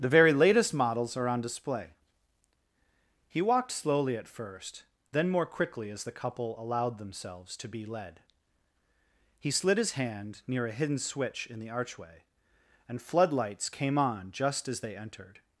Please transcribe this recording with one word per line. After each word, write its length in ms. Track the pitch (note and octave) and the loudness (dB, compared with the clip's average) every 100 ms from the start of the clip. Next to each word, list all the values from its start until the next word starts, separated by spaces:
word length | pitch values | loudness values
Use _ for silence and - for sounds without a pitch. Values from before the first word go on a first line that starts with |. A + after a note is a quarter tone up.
"The 80 | C3+ | 8
very 240 | D#3+ D#3+ | 10 10
latest 400 | C#3+ F3 G#3+ - | 8 8 6 2
models 420 | D3 A#2+ A#2 A#2 | 2 2 2 -2
are 120 | B2+ B2 | -2 0
on 140 | A#2+ | 0
display." 500 | A#2+ - - A#2+ E2 _ _ _ _ _ _ _ _ _ _ _ _ _ _ | -2 -6 -4 -4 -6 _ _ _ _ _ _ _ _ _ _ _ _ _ _
He 100 | D#3 | -2
walked 320 | G3+ B3 B3 | 2 2 2
slowly 460 | - D3+ C#3+ C3+ A2+ | -4 0 2 2 -2
at 100 | F#2+ | -6
first, 580 | - G#2 F#2+ - - - _ _ | -12 -12 -10 -14 -16 -20 _ _
then 180 | D3 F3+ | 0 2
more 160 | F#3 | 0
quickly 460 | D#3+ - - - G#2 | -2 -2 -2 -2 -8
as 140 | G#2 | -8
the 60 | - | -10
couple 480 | - B2 - A#2 A2 | -6 -6 -4 -6 -6
allowed 380 | A2+ A#2+ A#2+ G#2+ | -4 0 -2 -4
themselves 580 | G#2 - G2+ F2+ F#2 - | -12 -10 -12 -12 -14 -14
to 100 | A2+ | -10
be 180 | A2+ | -10
led. 360 | G#2+ A2 F#2 D#2+ _ _ _ _ _ _ _ _ _ _ _ _ | -8 -10 -12 -16 _ _ _ _ _ _ _ _ _ _ _ _
He 120 | D3 | -4
slid 260 | C3 F#3 G3 | 0 2 2
his 140 | G#3+ | 0
hand 500 | C#3+ B2 G#2 G#2 G#2 - | -2 -4 -4 -10 -12 -6
near 180 | B2+ | -4
a 60 | A#2 | -2
hidden 260 | A2 D3 C#3 | -2 -2 -2
switch 480 | - C#3+ B2 - | -4 -4 -4 -4
in 140 | - A2 | -10 -12
the 100 | A2 | -8
archway, 540 | A#2 A#2+ - E2 E2 _ _ _ _ _ _ - | -6 -6 -8 -16 -20 _ _ _ _ _ _ -10
and 100 | A#2+ | -10
floodlights 680 | - D#3+ F3+ C#3 G#2+ G2+ - | 0 4 4 4 -2 -4 -10
came 300 | - C#3 C#3+ | -2 0 2
on 320 | C3+ G#2+ F#2+ | 2 0 -8
just 360 | - C3+ C#3 - | -2 0 0 -6
as 120 | A#2 | -6
they 180 | A2 G2 | -6 -10
entered. 440 | G#2+ - F#2 G#2 _ _ | -12 -14 -18 -20 _ _